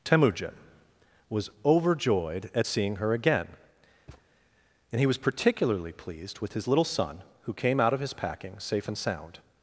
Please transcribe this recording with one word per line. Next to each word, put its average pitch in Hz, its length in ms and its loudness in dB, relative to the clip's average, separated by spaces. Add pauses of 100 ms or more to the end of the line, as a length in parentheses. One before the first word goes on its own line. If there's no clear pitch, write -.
Temujin 123 520 4 (720)
was 107 200 -4 (160)
overjoyed 123 880 2
at 117 140 2
seeing 101 320 -2
her 107 160 0
again; 117 360 0 (1400)
and 117 60 -2
he 135 80 4
was 131 100 2
particularly 104 760 0
pleased 87 460 -12
with 104 140 -6
his 104 140 -4
little 151 180 4
son, 85 380 -4 (200)
who 113 100 -6
came 127 280 0
out 117 120 4
of 135 80 -4
his 139 120 -6
packing 98 460 -8
safe - 280 -2
and 107 100 -6
sound. 80 420 -6 (240)